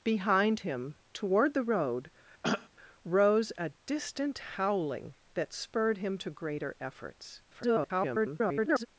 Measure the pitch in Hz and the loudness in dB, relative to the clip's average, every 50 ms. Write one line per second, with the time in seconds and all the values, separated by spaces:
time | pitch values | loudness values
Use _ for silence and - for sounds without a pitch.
0 | _ 226 220 208 185 214 190 185 208 220 220 214 - 185 139 123 123 143 151 - | _ 0 0 0 2 2 4 4 4 4 2 0 -2 -4 -4 -4 -6 -8 -10 -14
1 | _ _ _ - - 190 185 208 262 302 285 277 240 226 226 185 151 127 120 127 | _ _ _ -6 0 2 4 4 4 4 2 0 0 0 0 2 2 0 0 -4
2 | 131 156 _ - - - - _ - - - - - - _ - - - - _ | -6 -10 _ -20 -20 -20 -20 _ -2 -2 -2 -2 -6 -16 _ -20 -20 -20 -20 _
3 | _ 170 170 196 202 208 214 220 226 - - - 175 151 - _ _ - 277 302 | _ 0 4 6 6 6 6 4 2 0 -6 -6 -6 -6 -8 _ _ -6 -6 -6
4 | - - - - 277 294 269 - - - - - 190 202 208 190 165 147 127 - | -6 -8 -6 -4 -4 -4 -4 -6 -12 -12 -4 -2 0 0 2 0 0 -2 -4 -6
5 | - - - _ _ _ _ 175 156 - - - - - - 220 220 226 220 190 | -8 -12 -16 _ _ _ _ -4 -4 -4 -6 -12 -12 -4 -2 0 0 0 0 -2
6 | 202 196 196 185 - 190 147 - 165 156 147 147 147 139 - _ 131 131 - - | -2 -4 -4 -4 -6 -10 -10 -6 -6 -6 -4 -4 -4 -6 -6 _ -8 -10 -8 -10
7 | - 78 - _ - - - - _ _ - - - 240 226 190 143 - 185 185 | -14 -14 -14 _ -18 -18 -18 -20 _ _ -16 -2 0 2 2 2 2 0 0 0
8 | 196 - 240 220 220 131 143 160 233 196 - - 220 285 320 240 233 _ _ | 0 0 0 0 0 -2 0 0 0 0 2 2 2 2 2 2 0 _ _